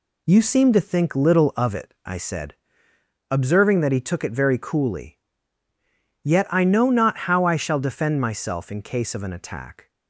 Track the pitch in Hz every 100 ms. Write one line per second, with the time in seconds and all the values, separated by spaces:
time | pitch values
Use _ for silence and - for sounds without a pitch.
0 | _ _ - 208 220 262 262 208 - 175
1 | 170 135 147 165 151 - 120 98 - _
2 | - 90 - 90 73 - _ _ _ _
3 | _ _ _ 135 127 180 202 190 147 131
4 | - 175 131 123 139 127 - 156 131 85
5 | 65 _ _ _ _ _ _ _ _ _
6 | _ _ 143 170 190 185 185 208 254 240
7 | 226 - - 180 180 160 - 151 135 -
8 | 156 147 120 107 - 87 - 104 - 123
9 | 113 110 98 87 - 76 65 - _ _